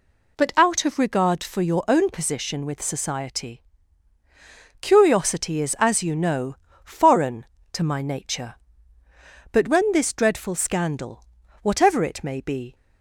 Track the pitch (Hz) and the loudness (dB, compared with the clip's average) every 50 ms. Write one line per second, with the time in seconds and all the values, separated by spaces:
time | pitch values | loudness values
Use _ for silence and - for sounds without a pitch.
0 | _ _ _ _ _ _ _ - 285 277 - 311 330 359 339 - - 302 - - | _ _ _ _ _ _ _ 0 0 2 4 4 4 4 2 -2 -4 -4 0 0
1 | 262 226 - 196 185 180 180 - - - - 196 180 170 170 180 - - 254 320 | -2 0 2 0 2 2 0 -2 -6 -8 -4 -4 -2 0 0 -2 0 2 2 2
2 | 381 370 - - 160 - 151 - - - 156 143 143 147 147 - - - - 143 | 2 0 -2 -4 -6 -4 -4 -6 -6 -8 -6 -6 -6 -8 -8 -8 -8 -8 -6 -6
3 | - - 139 135 135 131 _ - - 120 117 - _ _ _ _ _ _ _ _ | -6 -6 -6 -6 -8 -8 _ -10 -10 -10 -16 -18 _ _ _ _ _ _ _ _
4 | _ _ _ _ _ _ _ _ - - - - - _ _ - - - 381 415 | _ _ _ _ _ _ _ _ -20 -20 -20 -20 -20 _ _ -14 0 6 6 8
5 | 415 339 240 196 - - - 165 - - 160 151 151 143 - - 226 226 226 - | 8 8 4 2 2 -2 -4 -4 -6 -4 -4 -4 -2 -4 -2 0 0 0 0 0
6 | 180 170 151 156 175 175 151 131 127 131 135 _ _ _ _ _ _ - - - | -2 -2 -2 0 0 0 -2 -2 -4 -8 -10 _ _ _ _ _ _ -20 -2 4
7 | 330 320 277 180 147 127 120 123 156 _ _ _ _ _ - - 170 151 147 139 | 6 6 6 6 2 -2 -4 -10 -16 _ _ _ _ _ -6 -4 -2 -2 -2 -2
8 | 139 143 139 131 - - - - 123 113 - _ _ _ _ _ _ _ _ _ | -4 -6 -6 -8 -8 -10 -10 -10 -10 -14 -16 _ _ _ _ _ _ _ _ _
9 | _ _ _ _ - - - - _ - - 226 - 214 302 359 415 427 370 320 | _ _ _ _ -20 -20 -20 -20 _ 0 0 0 2 4 2 2 2 2 0 0
10 | 262 - - - 226 220 208 - - 202 180 - - - 208 180 175 165 147 131 | -2 -2 -2 0 0 0 0 0 -8 -8 -6 -4 -4 -4 -2 -2 -2 -2 -4 -6
11 | 131 117 113 - - - _ _ _ _ _ _ - - - - 330 392 349 247 | -10 -12 -14 -18 -20 -20 _ _ _ _ _ _ -4 -2 2 4 4 4 4 2
12 | 165 - - - - 147 135 135 - - 139 131 123 123 _ _ _ _ _ _ | -2 -2 -4 -8 -10 -8 -8 -8 -6 -6 -6 -6 -8 -12 _ _ _ _ _ _